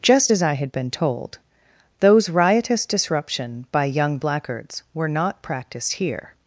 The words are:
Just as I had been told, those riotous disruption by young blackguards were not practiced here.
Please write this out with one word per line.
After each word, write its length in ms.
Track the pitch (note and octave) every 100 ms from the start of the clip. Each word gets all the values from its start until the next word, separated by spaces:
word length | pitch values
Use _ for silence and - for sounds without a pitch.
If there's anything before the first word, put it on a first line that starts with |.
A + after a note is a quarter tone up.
Just 320 | - C4+ -
as 120 | G#3
I 120 | E3
had 160 | C#3 C#3
been 200 | C3+ B2+
told, 480 | - D#3 A#2+ - - _ _ _ _ _ _
those 300 | G3 A3 G3+
riotous 560 | E3 F3 A3 A#3 A#3 -
disruption 800 | G#3 - D3+ - - A#2+ A#2+ B2
by 140 | A#2+ C#3+
young 320 | C#3 D3 C#3+
blackguards 680 | D3+ D3 - A#2 - - _
were 140 | D#3+ D#3+
not 340 | D3+ F3+ -
practiced 520 | - C3+ - A#2+ -
here. 400 | - F#3 A2 - _